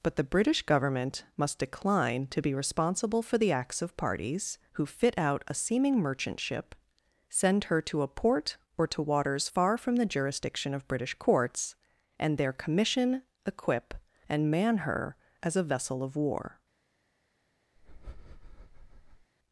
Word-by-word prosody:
But 165 - 0
the 155 - +2
British 205 - +3
Government 135 -3 +1
must 145 -1 -1
decline 135 - 0
to 155 - -2
be 150 -2 0
responsible 175 - +1
for 235 +1 +1
the 220 -4 +4
acts 125 -2 -2
of 170 0 -6
parties 155 - -3 0.2
who 155 - -1
fit 240 +11 +2
out 140 -4 +1
a 150 - -5
seeming 255 - +3
merchant 135 -9 -2
ship, - - -5 0.5
send 195 +2 +4
her 165 -2 +2
to 150 -1 -1
a 140 - 0
port 230 - +1 0.2
or 165 -1 +3
to 160 - -3
waters 145 -1 +1
far 185 +4 +3
from 245 0 -1
the 240 -2 +4
jurisdiction 140 -3 -2
of 135 -1 -7
British 130 -1 -3
courts, - - +1 0.4
and 155 -1 0
there 135 -3 +1
commission, 250 - +2 0.2
equip, - - -2 0.3
and 150 0 +1
man 210 +8 +3
her 155 -7 -3 0.3
as 170 +1 -1
a 190 - +3
vessel 130 -2 -2
of 135 +2 -6
war." 150 -2 -3
155 Hz, 150 wpm, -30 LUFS, 140-205 Hz, 0.5 s, the